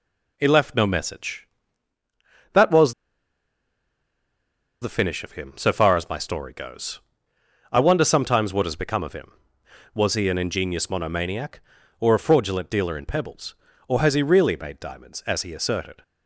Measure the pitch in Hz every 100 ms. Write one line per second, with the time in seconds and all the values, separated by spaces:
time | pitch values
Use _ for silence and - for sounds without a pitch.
0 | _ _ _ _ 143 151 - - 104 90
1 | - - - - _ _ _ _ _ _
2 | _ _ _ _ _ 190 214 160 147 120
3 | _ _ _ _ _ _ _ _ _ _
4 | _ _ _ _ _ _ _ _ 117 -
5 | 92 76 - - 69 - 110 - 104 87
6 | - 78 - 82 67 - 64 62 - -
7 | _ _ _ _ _ _ _ 120 147 180
8 | 151 151 123 117 107 98 87 78 - 104
9 | 78 78 - _ _ _ _ - _ -
10 | 104 110 98 90 90 92 92 85 - 95
11 | 80 85 87 101 143 - _ _ _ _
12 | 113 113 - 156 98 92 85 107 90 76
13 | 71 156 123 - - _ _ _ - 123
14 | 151 143 143 185 147 80 76 78 73 64
15 | 62 - - 90 90 78 - 104 76 -
16 | _ _